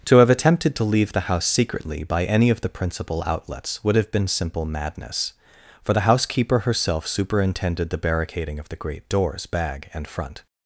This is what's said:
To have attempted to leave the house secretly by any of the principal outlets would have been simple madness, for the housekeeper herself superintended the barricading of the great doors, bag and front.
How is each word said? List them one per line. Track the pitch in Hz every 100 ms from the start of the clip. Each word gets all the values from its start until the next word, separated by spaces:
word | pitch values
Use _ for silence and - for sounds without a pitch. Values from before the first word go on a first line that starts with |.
To | - 123
have | 120
attempted | 127 156 170 156
to | -
leave | 110 107 104
the | 98
house | - 90
secretly | - - 120 - - 78
by | 78 85
any | 90 107 120
of | 110
the | -
principal | - 90 - - 80
outlets | - 82 - - - -
would | 104
have | 110 104
been | 107 95
simple | - 82 82
madness, | 80 78 76 - 62 - - _ _ - - -
for | -
the | 104
housekeeper | 101 127 - - 117 123
herself | 120 113 - 80 -
superintended | - 95 107 95 90 90 87 82
the | 82
barricading | 82 80 80 - 78 73
of | -
the |
great | - 80 73 _
doors, | 101 87 87
bag | - 87 78 71 -
and | 78 73
front. | - 71 - _ _